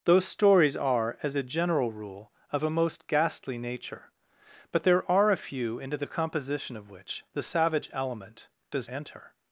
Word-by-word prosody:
Those 185 +2 +6
stories 190 -7 +6
are, 120 -4 0
as 145 -1 -3
a 140 - 0
general 155 -2 0
rule, 105 -1 -12 0.2
of 145 0 -1
a 155 - +2
most 165 +1 -1
ghastly 150 -4 0
nature, 120 +1 -8 0.6
but - - 0
there 180 0 +4
are 200 +4 +5
a 195 - +3
few 120 -3 -5
into 135 +2 -5
the 145 0 -5
composition 145 -5 -3
of 105 -2 -13
which 95 -1 -9
the - - -1
savage 165 -2 +1
element 120 -5 -6 0.2
does 135 -4 -2
enter. 140 +3 -10
140 Hz, 170 wpm, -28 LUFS, 120-165 Hz, 0.6 s, Those